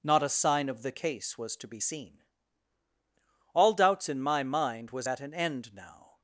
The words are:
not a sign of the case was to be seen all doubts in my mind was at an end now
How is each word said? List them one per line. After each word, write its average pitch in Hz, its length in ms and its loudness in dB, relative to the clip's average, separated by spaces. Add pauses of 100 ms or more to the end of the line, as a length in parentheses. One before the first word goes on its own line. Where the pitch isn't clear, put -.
not 151 200 6
a 143 60 0
sign 143 400 2
of 117 120 -8
the 131 100 -4
case 131 480 -6
was 113 200 -8
to 117 100 -14
be 110 120 -14
seen 110 440 -8 (1300)
all 208 200 6
doubts 190 340 4
in 135 140 -2
my 143 220 0
mind 131 480 -2
was 127 160 -4
at 131 160 -4
an 143 120 -10
end 143 400 -4
now 87 380 -20 (140)